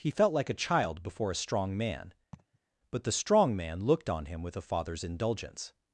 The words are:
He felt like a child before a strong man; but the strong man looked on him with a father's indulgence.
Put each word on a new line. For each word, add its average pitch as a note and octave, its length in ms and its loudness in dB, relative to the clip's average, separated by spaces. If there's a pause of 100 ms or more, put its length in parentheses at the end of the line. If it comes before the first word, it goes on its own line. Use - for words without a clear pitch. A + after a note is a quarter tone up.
He D#3 80 0
felt G3+ 240 4
like D3 180 0
a - 140 -2
child G2 400 0
before G2+ 260 -2
a F2+ 60 -2
strong G2 400 0
man; G2 380 -4 (800)
but B2+ 120 -4
the A#2+ 80 0
strong F3 460 4
man E2 240 -4
looked C#3+ 260 2
on D#2+ 160 -2
him E2 180 -8
with F2 140 -6
a F#2 60 -4
father's E2+ 420 -4
indulgence. F#2 680 -4 (200)